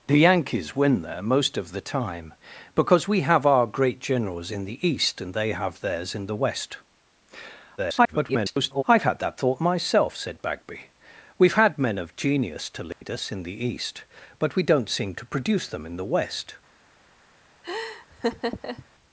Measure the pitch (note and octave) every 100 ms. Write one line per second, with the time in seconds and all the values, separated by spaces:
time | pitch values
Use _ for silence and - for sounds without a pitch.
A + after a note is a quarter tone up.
0 | - D3 E3 F#3 C3 A2 D#2+ C3+ C#3+ A2+
1 | D#2+ E2+ G#2 C3+ C3+ A#2 F2 F#2 - C#3
2 | G#2+ E2+ D#2+ - - - - - D3 F3
3 | F#3+ G#3 C#3+ E3 C#3+ C3+ A#2 A#2 C3+ -
4 | - B2+ G#2 F2 F2 G2+ G2 A#2+ F3 A#2
5 | - - F#2 G2+ A2 F#2 G2 - G2+ E2+
6 | F2+ G#2+ G2 G#2+ B2 - - - _ _
7 | _ _ _ - - - - - F2+ -
8 | A#3 D#3 C#3 B2+ G2+ - B2+ C#3 - C#3+
9 | B2 F#2 F2+ - B2+ C3 E3 F3+ - G#3+
10 | G2+ - - E2 - D2 - - - _
11 | - - - _ F3+ G#3+ A3 D3 B2+ G2
12 | E2+ - C#3 C#3+ G2+ D2+ - - E2 -
13 | - A2 - G2+ E2+ G#2+ A#2+ - - -
14 | - - - - D3+ - D#3+ D3+ G#2+ -
15 | G2+ F2+ - C#3 C3 B2+ - D#2+ D#2+ F2
16 | G2 E3+ - - - - _ _ _ _
17 | _ _ _ _ _ _ - G4+ A4+ G#4+
18 | - - A#3 - A#3 A3+ - B3 - _
19 | _